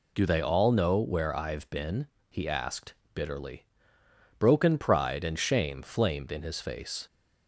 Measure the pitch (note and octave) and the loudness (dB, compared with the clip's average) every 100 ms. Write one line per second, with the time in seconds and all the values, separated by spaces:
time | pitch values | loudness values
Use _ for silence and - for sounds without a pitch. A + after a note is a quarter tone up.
0 | _ - F#2 D#2+ C2+ E2+ A2+ A#2 F2 G2 | _ 0 2 2 2 4 4 4 4 2
1 | A2 E2 D#2 C#2 D#2 D2+ - D2+ D2+ G#2+ | 0 -2 -2 -2 -4 -8 -6 -6 -4 -6
2 | D3 _ _ - D#2 C#2+ B1 - - _ | -8 _ _ -8 -4 -4 -6 -10 -14 _
3 | _ - D2 C#2+ C#2 C2 _ _ _ _ | _ -8 -6 -6 -10 -14 _ _ _ _
4 | _ _ _ _ A2 D3 E3+ D#3 - E2+ | _ _ _ _ 6 6 4 2 4 2
5 | C2 C#2+ E2 E2 - C3 D2+ C2+ - - | 2 -2 -4 -4 0 0 0 -6 -8 0
6 | G#2 C#2+ C#2 D#2+ D#2+ - - A#1+ - - | 0 0 -6 -8 -6 -8 -8 -10 -10 -12
7 | - _ _ _ | -14 _ _ _